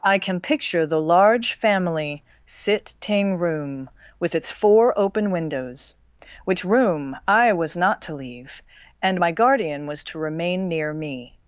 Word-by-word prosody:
I 195 0 +5
can 190 -2 -4
picture 180 - 0
the 160 0 0
large 205 +9 +4
family 165 -8 -1 0.2
sit 205 0 +2
ting 200 -2 0
room 145 -6 -5 0.3
with 170 -1 -3
its 165 - +1
four 220 +3 +4
open 205 +1 0
windows, 140 -7 -3 0.5
which 185 -1 -1
room 180 - +1
I 220 +3 +5
was 165 -2 -3
not 185 +4 +1
to 160 - -6
leave, 125 -1 -14 0.4
and 190 -1 0
my 170 -1 +2
guardian 165 - +1
was 150 0 -6
to 160 - -6
remain 170 +4 -4
near 155 -2 -3
me. 140 -6 -10
175 Hz, 150 wpm, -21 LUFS, 150-200 Hz, 0.5 s, I